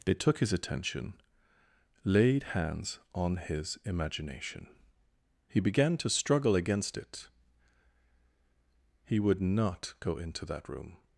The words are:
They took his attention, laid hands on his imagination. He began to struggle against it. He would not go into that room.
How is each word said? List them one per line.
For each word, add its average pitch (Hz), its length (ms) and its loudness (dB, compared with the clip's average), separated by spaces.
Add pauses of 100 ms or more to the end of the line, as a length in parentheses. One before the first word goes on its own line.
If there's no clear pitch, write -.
They 92 80 4
took - 260 2
his 107 120 2
attention, 76 680 -4 (800)
laid 120 400 6
hands 80 560 -4 (140)
on 90 240 0
his 78 480 -6
imagination. 76 800 -6 (800)
He - 120 0
began 139 380 2
to 123 120 -6
struggle 139 460 2
against 95 420 0
it. - 300 -12 (1800)
He 110 160 0
would 101 220 4
not 98 580 0
go 85 180 -4
into 82 280 -8
that 76 260 -8
room. - 300 -12 (180)